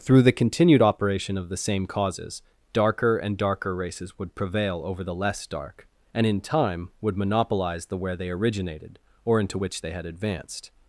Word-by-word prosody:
Through 130 -2 +8
the 125 - +9
continued 135 +5 +6
operation 100 -2 +2
of 90 -2 -7
the 95 - -6
same 95 0 -1
causes, 95 -1 -4 0.3
darker 110 +2 +3
and 105 0 -3
darker 100 -2 -1
races 90 +1 -8
would 95 -4 -9
prevail 100 -3 -2
over 95 0 -6
the 90 -1 -6
less 100 +3 -3
dark, - - -10 0.3
and 115 0 +2
in 105 -3 +2
time 100 - -1
would 105 -3 -1
monopolize 100 -5 0
the 95 - -5
where 90 0 -4
they 90 0 -7
originated 90 -4 -3 0.3
or 115 -1 +4
into 95 -1 -3
which 95 -1 -4
they 80 - -8
had 90 0 -8
advanced. 85 -1 -7
100 Hz, 180 wpm, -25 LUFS, 90-105 Hz, 0.3 s, the